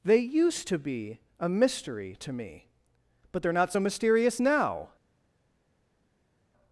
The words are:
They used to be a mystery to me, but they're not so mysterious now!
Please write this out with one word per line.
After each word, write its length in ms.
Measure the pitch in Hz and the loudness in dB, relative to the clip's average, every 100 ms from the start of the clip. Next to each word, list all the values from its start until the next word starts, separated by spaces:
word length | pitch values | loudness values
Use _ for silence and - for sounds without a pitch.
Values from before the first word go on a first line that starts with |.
They 140 | 175 233 | 4 4
used 520 | 240 311 339 - - | 4 2 2 0 -4
to 120 | 175 | -4
be 400 | 143 123 107 113 _ _ | -4 -6 -8 -12 _ _
a 100 | 175 | -2
mystery 680 | 190 254 - - 110 95 90 | 2 2 2 -8 -8 -10 -12
to 120 | - | -10
me, 360 | 127 104 80 _ _ _ _ _ _ _ | -8 -10 -14 _ _ _ _ _ _ _
but 120 | 180 | -4
they're 100 | 170 | 0
not 200 | 175 180 | 2 2
so 80 | 202 | 2
mysterious 640 | 202 - 226 226 240 233 | -2 0 2 4 2 2
now! 500 | 254 294 151 82 78 _ _ _ _ _ _ _ _ _ _ _ _ _ _ _ _ _ _ | 2 2 0 -4 -12 _ _ _ _ _ _ _ _ _ _ _ _ _ _ _ _ _ _